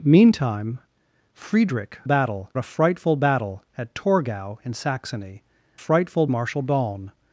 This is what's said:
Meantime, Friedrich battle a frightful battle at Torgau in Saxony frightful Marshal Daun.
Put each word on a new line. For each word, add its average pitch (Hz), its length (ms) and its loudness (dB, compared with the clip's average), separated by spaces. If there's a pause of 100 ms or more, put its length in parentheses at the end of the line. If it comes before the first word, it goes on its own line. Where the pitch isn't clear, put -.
Meantime, 131 760 4 (520)
Friedrich 156 720 -4
battle 120 560 -2
a 127 140 -6
frightful 165 460 0
battle 127 480 -2 (140)
at 117 160 -10
Torgau 117 720 -2
in 123 80 -8
Saxony 110 720 -8 (360)
frightful 165 480 0
Marshal 123 360 -2
Daun. 110 480 -4 (220)